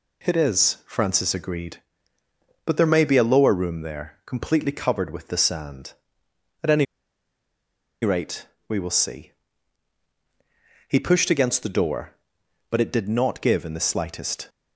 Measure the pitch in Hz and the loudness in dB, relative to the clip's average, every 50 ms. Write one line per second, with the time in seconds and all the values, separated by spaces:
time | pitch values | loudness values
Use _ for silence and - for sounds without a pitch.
0 | _ _ _ _ - - 165 165 156 127 95 - - - - - _ - - - | _ _ _ _ -2 0 2 2 2 2 2 2 0 0 0 -4 _ -6 0 0
1 | 107 95 92 - 95 - - 92 - - 90 85 85 85 - - _ _ _ _ | 0 2 0 -2 -2 -2 -4 -4 -4 -6 -6 -6 -6 -8 -12 -16 _ _ _ _
2 | _ _ _ _ _ _ _ _ _ _ _ _ _ - 160 - 170 156 160 160 | _ _ _ _ _ _ _ _ _ _ _ _ _ -2 2 2 2 4 4 4
3 | 156 135 139 127 117 113 127 139 139 127 104 90 92 87 82 82 78 80 76 73 | 4 4 4 4 6 6 6 6 6 4 4 2 0 -2 -2 -4 -6 -6 -8 -8
4 | 76 76 _ _ _ - 127 120 - - 160 156 - 135 139 - - 127 113 101 | -10 -12 _ _ _ -8 -8 -8 -2 0 0 0 0 -2 -6 -2 -2 -2 0 0
5 | 92 - 80 80 - _ 90 87 - - 90 80 76 71 71 67 65 - - _ | -4 -4 -6 -12 -8 _ -2 -2 0 -2 -2 -4 -8 -10 -12 -14 -16 -18 -20 _
6 | _ _ _ _ _ _ _ _ _ _ _ _ - 151 151 151 143 _ _ _ | _ _ _ _ _ _ _ _ _ _ _ _ 2 2 4 4 2 _ _ _
7 | _ _ _ _ _ _ _ _ _ _ _ _ _ _ _ _ _ _ _ _ | _ _ _ _ _ _ _ _ _ _ _ _ _ _ _ _ _ _ _ _
8 | 120 104 92 90 87 - - - - _ _ _ _ _ 110 101 87 90 - - | 0 0 0 0 -2 -6 -10 -14 -14 _ _ _ _ _ -4 -4 -4 -2 -2 -2
9 | - - 62 69 76 _ _ _ _ _ _ _ _ _ _ _ _ _ _ _ | -2 -2 -6 -14 -16 _ _ _ _ _ _ _ _ _ _ _ _ _ _ _
10 | _ _ _ _ _ _ _ _ _ _ _ _ _ _ _ _ _ _ - 131 | _ _ _ _ _ _ _ _ _ _ _ _ _ _ _ _ _ _ 0 0
11 | 135 - 180 175 - - 170 135 131 123 - - - 104 92 107 90 78 69 60 | 4 4 2 2 4 0 2 2 2 0 0 -4 -4 -2 0 0 0 2 0 -4
12 | - - _ _ _ _ _ _ _ _ _ _ _ _ - 117 117 113 - 117 | -6 -12 _ _ _ _ _ _ _ _ _ _ _ _ 0 0 0 0 0 -2
13 | 98 101 110 120 127 123 - - - 127 107 85 80 82 80 80 - - - 85 | -2 0 -2 0 0 -2 -4 0 2 2 2 2 0 -6 -6 -4 -4 -2 -2 -2
14 | 82 80 - - - - - - - - _ _ _ _ _ | -4 -4 -8 -10 -8 -8 -8 -10 -12 -18 _ _ _ _ _